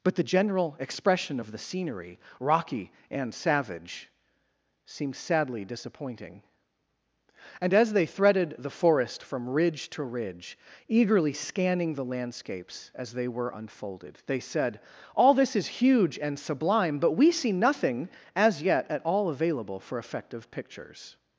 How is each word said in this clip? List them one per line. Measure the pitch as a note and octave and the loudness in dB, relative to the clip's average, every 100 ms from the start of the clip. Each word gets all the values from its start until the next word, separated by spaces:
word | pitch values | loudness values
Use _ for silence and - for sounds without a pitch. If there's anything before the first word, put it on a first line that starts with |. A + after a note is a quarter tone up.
But | F#3 | 0
the | F3+ | -2
general | - F#3 G#3 F#3+ E3 C#3+ | 0 2 2 0 -2 -6
expression | C3+ - G3+ F#3 - C3+ | -10 -2 0 0 -2 -8
of | A2 | -8
the | G#2+ | -12
scenery, | - F#3 F3 G2+ F2 F2+ - - | -8 -6 -6 -6 -12 -16 -20 -6
rocky | C3 E3 - B2 F#2 _ _ | 2 2 0 -8 -8 _ _
and | C3+ B2 | -8 -6
savage, | - F3 D3 A#2 E2 E2 - - _ _ _ _ _ _ _ | -4 0 0 -2 -10 -12 -16 -16 _ _ _ _ _ _ _
seemed | _ - C#3+ | _ -8 -6
sadly | B2+ - E3 C#3 A#2+ | -6 -2 0 0 -6
disappointing; | F#2+ A#2 - - C#3 A2 E2+ G2 _ _ _ _ _ _ _ _ _ _ - - | -8 -10 -12 -12 -12 -10 -14 -16 _ _ _ _ _ _ _ _ _ _ -20 -6
and | F3+ | 2
as | G3 A#3 | 4 4
they | G#3 | 2
threaded | E3 - G3+ F#3+ E3 C3 | 0 4 4 4 -2 -4
the | C3 | -10
forest | - E3+ D3+ A#2 - | 2 4 4 2 -6
from | - C3 A#2+ | -8 -6 -2
ridge | C#3 E3+ D3+ - | 2 2 0 -12
to | - | -8
ridge, | C3 A#2+ G#2 F2 - - - - - | -6 -4 -6 -8 -16 -20 -20 -20 0
eagerly | A3+ G#3 G#3 D3+ | 2 4 4 2
scanning | C#3 - - F#3 F3+ E3 | -2 -8 -2 0 0 0
the | C#3 | -2
landscapes | B2+ B2+ B2 - - F#2 F2 - - | -4 -4 -6 -8 -8 -10 -10 -16 -16
as | - A#2+ | -12 -8
they | B2 B2 | -6 -4
were | A#2+ A#2+ | -4 -6
unfolded, | G#2+ A2 - G#2 F#2 - - - | -6 -14 -10 -10 -10 -14 -14 -4
they | C3+ | -4
said: | - D#3 B2+ A2 - - - | -2 -2 -2 -4 -20 -20 -6
"All | - B3+ | 4 6
this | C4+ C4+ | 6 4
is | G#3+ - - | 2 -2 2
huge | B3+ B3+ E3+ - | 6 6 4 0
and | D3 C#3 | -4 -4
sublime, | - C#3 D#3+ A3 F3 D3 | -4 -2 2 2 2 2
but | D#3+ | 2
we | D#3+ D#4+ | 6 6
see | E4+ A#3+ | 6 0
nothing | F#3 A#3 - D3 A#2+ F3 - - | 4 2 2 0 -2 -6 -12 -6
as | F3+ A3 D3+ | 4 4 4
yet | F3 D3 - | 2 0 0
at | D3 | -4
all | D#3+ G3 G3 | 0 0 0
available | C3 E3+ C#3 G#2 F#2+ | 0 0 0 -4 -8
for | - B2 | -6 -8
effective | - B2 - A#2 - | -6 -10 -8 -14 -10
pictures. | - - - - - - _ _ | -12 -12 -16 -18 -18 -20 _ _